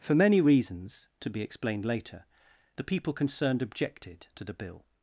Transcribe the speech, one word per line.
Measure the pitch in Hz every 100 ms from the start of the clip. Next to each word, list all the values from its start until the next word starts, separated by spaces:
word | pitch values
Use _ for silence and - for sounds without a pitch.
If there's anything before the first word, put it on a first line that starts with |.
For | -
many | 151 208 202
reasons, | 147 135 113 90 98 - _ _
to | 113
be | 107
explained | 107 - 117 104
later, | 110 117 - 85 _ _ _ _ _
the | -
people | 131 185 -
concerned | 143 139 - 139 127
objected | 120 - 143 - - 85 - -
to |
the | 101
Bill. | 95 92 90 _ _